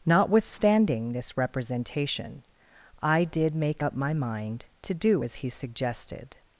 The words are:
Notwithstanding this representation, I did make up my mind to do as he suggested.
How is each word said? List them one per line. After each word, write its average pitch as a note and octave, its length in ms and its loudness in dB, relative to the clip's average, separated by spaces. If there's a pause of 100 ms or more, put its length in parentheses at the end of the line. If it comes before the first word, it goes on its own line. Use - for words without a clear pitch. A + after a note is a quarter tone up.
Notwithstanding F#3+ 1040 4
this B2 260 -4
representation, B2+ 1040 -4 (600)
I D#3 200 4
did D#3+ 320 0
make D3+ 280 0
up D3 140 -2
my C#3 180 -2
mind A2+ 540 -4 (160)
to F#3 120 -4
do E3 300 2
as A#2+ 140 -6
he - 120 -6
suggested. A#2+ 880 -6 (240)